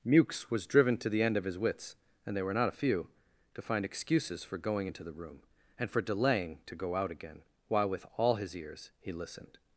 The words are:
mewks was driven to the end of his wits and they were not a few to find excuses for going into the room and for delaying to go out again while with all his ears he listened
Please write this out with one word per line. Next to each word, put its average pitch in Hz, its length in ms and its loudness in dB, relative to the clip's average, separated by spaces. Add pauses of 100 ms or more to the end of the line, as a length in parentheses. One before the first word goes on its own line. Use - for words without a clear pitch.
mewks 139 440 4
was 107 160 0
driven 123 320 6
to - 120 -4
the 107 120 2
end 110 160 2
of 98 60 0
his 90 160 -4
wits - 360 -2 (300)
and 104 100 -6
they 98 60 0
were 95 140 -2
not 113 140 2
a - 120 -8
few 113 280 0 (440)
to - 80 -10
find 107 240 -2
excuses 113 580 -2
for - 140 -6
going 101 300 -2
into 95 180 -8
the 82 100 -8
room 76 280 -12 (360)
and 117 140 -4
for 117 120 0
delaying 98 640 0
to 92 100 -12
go 87 180 -4
out 95 160 0
again 78 320 -12 (240)
while 104 220 2
with 95 180 -4 (100)
all 117 200 4
his 95 180 -6
ears 78 460 -12
he - 100 -10
listened - 480 -10 (180)